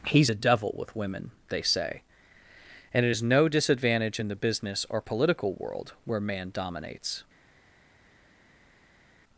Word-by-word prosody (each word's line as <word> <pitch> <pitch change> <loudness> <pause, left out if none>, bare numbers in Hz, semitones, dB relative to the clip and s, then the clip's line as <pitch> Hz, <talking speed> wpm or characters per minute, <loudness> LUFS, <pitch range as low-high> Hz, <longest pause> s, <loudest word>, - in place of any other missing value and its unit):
"He's 145 -4 +7
a 115 - +2
devil 120 +3 +3
with - - -9
women," 100 -3 -6 0.2
they - - -3
say, - - +1 0.9
and 120 - +4
it 120 - +4
is 115 -1 +1
no 135 +7 +6
disadvantage 120 -8 +2
in 110 - -3
the 100 - -5
business 105 -2 -1
or 110 - -1
political 110 - 0
world - - -9
where 110 -2 -2
man 100 -3 -5
dominates. 85 -4 -6
110 Hz, 135 wpm, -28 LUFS, 100-125 Hz, 0.9 s, He's